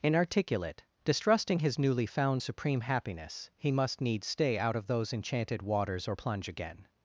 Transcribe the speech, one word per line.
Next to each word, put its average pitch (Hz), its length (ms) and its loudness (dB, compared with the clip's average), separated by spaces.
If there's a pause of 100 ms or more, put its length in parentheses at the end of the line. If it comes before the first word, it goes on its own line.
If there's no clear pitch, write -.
Inarticulate, 151 800 0 (220)
distrusting 208 540 2
his 147 180 2
newly 127 300 2
found 135 340 0
supreme 135 420 -2
happiness, 110 760 -4
he 147 120 0
must 135 300 0
needs 113 280 0
stay 131 300 2
out 113 160 0
of 107 120 -2
those 117 260 0
enchanted 113 500 -2
waters 98 460 0
or 101 80 -2
plunge 101 380 -4
again. 87 360 -10 (200)